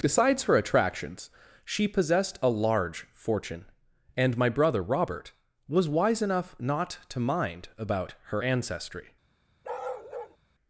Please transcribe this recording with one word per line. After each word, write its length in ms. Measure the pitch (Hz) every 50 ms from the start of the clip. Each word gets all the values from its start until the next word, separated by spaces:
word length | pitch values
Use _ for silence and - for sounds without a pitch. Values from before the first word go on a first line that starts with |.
Besides 420 | - 147 - - 233 269 277 254 -
her 120 | - 165
attractions, 720 | 113 104 - - 127 101 90 - - - 71 90 - - - _ - - - - - _
she 240 | - - - 208
possessed 520 | 202 - 202 175 147 170 185 190 - - -
a 80 | - 127
large 540 | 117 107 107 110 113 104 90 85 80 - - _
fortune, 560 | _ - - - 110 98 - - - 85 87 - _ _ _ _ _ _ _ - _
and 180 | - 127 131 117
my 140 | 117 123 123
brother 320 | 110 135 151 160 131 101
Robert 500 | 87 92 127 160 180 - - 78 - - _ _ _ _ _ _ _
was 200 | - 139 185 180
wise 360 | 151 147 160 185 220 233 220 220
enough 360 | 202 190 180 170 - - -
not 380 | 123 127 143 156 180 175 - - - _
to 100 | - 131
mind 500 | 117 123 156 180 147 90 85 87 87 - _
about 380 | - 110 101 104 95 90 - - - -
her 180 | - 107 104
ancestry. 720 | 117 131 131 123 117 - 87 85 - - - 87 76 - _ _ _ _ _ _ _ _ _ _ _ 523 - - 494 494 494 440 - 523 - 480 453 - _ _ _ _ _ _ _